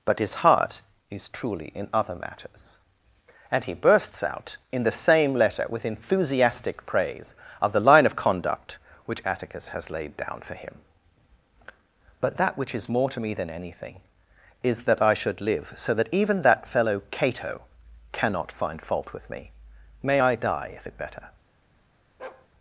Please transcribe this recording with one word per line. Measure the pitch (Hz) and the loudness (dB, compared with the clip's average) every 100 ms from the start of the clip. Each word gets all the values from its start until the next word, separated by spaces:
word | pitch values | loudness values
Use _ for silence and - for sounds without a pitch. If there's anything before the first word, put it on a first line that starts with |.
But | - 104 | 0 0
his | 104 | -2
heart | - 170 135 - - _ _ _ | 4 6 6 2 -6 _ _ _
is | 101 - | -14 -12
truly | - 131 92 76 | -8 -6 -6 -8
in | - 101 | -10 -2
other | 110 107 | -2 -2
matters, | 87 50 - - - - - _ _ _ _ _ _ - | -6 -10 -12 -18 -18 -18 -20 _ _ _ _ _ _ -4
and | 127 | -2
he | - | -2
bursts | 85 165 214 - - | 2 4 4 2 -6
out, | 73 64 - - _ | -6 -6 -12 -16 _
in | 127 | -2
the | 113 | 0
same | - - 160 143 | 2 4 4 4
letter, | 131 107 - - | 4 2 2 -6
with | 117 | -4
enthusiastic | 117 107 - 190 151 135 120 - - - - | -6 -8 -2 0 2 4 4 2 -8 -8 -2
praise | 104 80 60 - - - - | 0 0 -6 -16 -20 -20 -4
of | 104 | 0
the | 104 | 4
line | 113 151 123 | 8 8 8
of | - | 2
conduct | - 92 - - - - - - - | 0 0 -2 -4 -10 -20 -20 -18 -8
which | 113 95 | -6 -4
Atticus | 90 90 - - | -6 -8 -12 -10
has | 82 - | -10 -8
laid | 78 73 - | -8 -8 -8
down | - - | -10 -10
for | - | -12
him." | - - - _ _ _ _ _ _ _ _ - _ _ _ _ _ | -14 -14 -18 _ _ _ _ _ _ _ _ -20 _ _ _ _ _
But | 131 - | -4 0
that | 185 - | -2 -2
which | 135 | -4
is | 113 - | -6 -2
more | 120 135 | 0 0
to | 127 | -2
me | 110 | -6
than | 104 82 | -6 -6
anything | 80 90 87 - - _ _ _ _ _ _ | -8 -10 -12 -14 -16 _ _ _ _ _ _
is | 127 117 | -2 0
that | - 110 | 2 4
I | 107 | 4
should | 104 110 92 | 4 0 -2
live | 104 87 - - | -2 -2 -4 -8
so | - | -2
that | 110 110 | 0 0
even | 185 208 196 | 0 0 4
that | 135 - - | 6 4 2
fellow | 123 113 101 - | 0 0 -2 -6
Cato | - 135 - 67 - - - - - - | -2 -2 -2 -10 -12 -16 -20 -20 -20 -14
cannot | - 113 92 78 | -2 -2 -2 -6
find | - 80 80 | -6 -6 -6
fault | - 85 - | -4 -4 -4
with | - - | -16 -12
me. | - - - - - - - | -14 -14 -20 -20 -20 -20 -8
May | 135 139 | 0 2
I | 127 117 | 2 2
die, | 110 78 - - | -2 -2 -6 -12
if | - | -16
it | - | -12
better. | - - - _ _ _ _ _ _ _ _ _ - - _ _ | -12 -12 -20 _ _ _ _ _ _ _ _ _ -18 -18 _ _